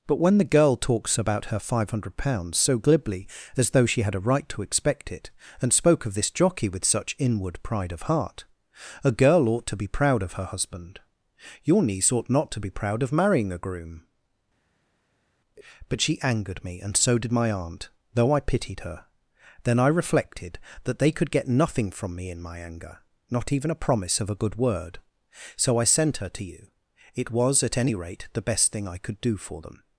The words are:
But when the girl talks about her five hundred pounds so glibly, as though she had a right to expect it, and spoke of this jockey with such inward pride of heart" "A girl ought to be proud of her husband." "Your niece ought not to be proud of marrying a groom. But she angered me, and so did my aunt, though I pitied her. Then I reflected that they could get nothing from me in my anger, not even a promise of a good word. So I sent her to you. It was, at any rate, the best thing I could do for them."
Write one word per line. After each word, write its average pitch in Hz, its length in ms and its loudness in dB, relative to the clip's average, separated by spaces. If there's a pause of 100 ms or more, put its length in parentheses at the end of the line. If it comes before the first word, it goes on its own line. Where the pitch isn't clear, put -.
But 147 120 2
when 185 180 6
the 196 80 6
girl 147 320 6
talks - 400 0
about 104 280 -2
her 104 140 -4
five 110 320 -2
hundred - 260 -6
pounds 87 400 -2
so 135 200 2
glibly, 110 500 2 (280)
as 127 160 2
though 127 140 6
she 117 160 0
had 101 140 0
a 98 140 -2
right 143 200 0
to - 120 -8
expect - 500 -2
it, - 200 -14 (300)
and 123 100 0
spoke - 340 4
of 101 100 -4
this 104 160 -2
jockey 180 380 2
with 92 160 -6
such - 340 0
inward 107 440 0
pride 95 280 -4
of 82 120 -10
heart" 147 420 -2 (580)
"A 135 80 4
girl 131 360 6
ought 113 200 -2
to - 80 -4
be 98 120 -6
proud 131 360 0
of 90 100 -8
her 95 120 -6
husband." 92 560 -8 (640)
"Your 196 200 4
niece 98 280 2
ought 120 200 0
not 143 220 2
to - 60 -6
be 98 120 -6
proud 107 320 -2
of 123 80 -4
marrying 156 400 2
a 87 80 -8
groom. 85 480 -10 (1800)
But 123 140 -2
she - 180 0
angered 110 420 -2
me, 90 200 -10
and 101 120 -6
so 120 240 4
did 110 140 -2
my 117 180 2
aunt, 85 380 -6 (240)
though 120 220 4
I 143 80 2
pitied - 380 -2
her. 82 260 -12 (580)
Then 120 160 4
I 127 80 6
reflected 151 720 -2 (260)
that 123 140 -4
they 151 140 4
could - 180 -2
get 139 180 -2
nothing 123 420 2
from 87 240 -8
me 90 160 -8
in 85 120 -10
my 85 160 -12
anger, 85 400 -14 (320)
not 120 200 -4
even 143 200 0
a 156 160 -4
promise 104 340 0
of 101 100 -4
a 104 60 -2
good 104 200 -2
word. 101 420 -2 (580)
So 120 220 2
I 117 60 2
sent 156 340 2
her 98 140 -8
to - 140 -10
you. 85 240 -16 (460)
It 127 160 -6
was, 123 320 2
at 123 160 -2
any 123 160 2
rate, 87 380 -10
the 107 100 -4
best - 300 0
thing 101 160 -6
I 101 100 -10
could - 220 -10
do 117 160 0
for 82 260 -12
them." - 220 -18 (160)